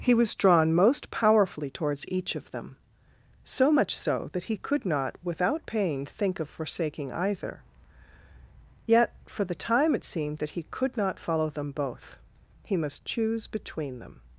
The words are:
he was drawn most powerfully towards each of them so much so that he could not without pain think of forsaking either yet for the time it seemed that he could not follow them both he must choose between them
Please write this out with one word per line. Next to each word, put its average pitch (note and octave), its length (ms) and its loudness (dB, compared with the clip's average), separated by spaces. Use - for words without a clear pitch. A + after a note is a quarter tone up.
he B3 120 6
was A3+ 180 2
drawn D#3+ 400 4
most G3 380 4
powerfully G#3 580 2
towards C#3+ 400 -4
each F#3 300 -4
of - 160 -10
them C3 240 -10
so - 300 2
much C4+ 240 2
so - 360 -2
that F3+ 120 -4
he A3 120 -2
could - 280 -2
not C#3 400 -2
without F#3 420 0
pain E3 380 -2
think F#3+ 340 -2
of D3+ 120 -6
forsaking D3+ 640 -4
either F#3 520 -4
yet A3+ 280 4
for - 200 -4
the F3 80 -4
time C#4 400 2
it - 100 -2
seemed D3+ 360 -4
that D3+ 120 -4
he D#3+ 120 -6
could - 340 -4
not G3 220 -2
follow D#3+ 300 0
them D3 220 -6
both C3 460 -6
he G3+ 100 -2
must D#3 300 -4
choose A3+ 420 -2
between C#3 540 -6
them - 200 -16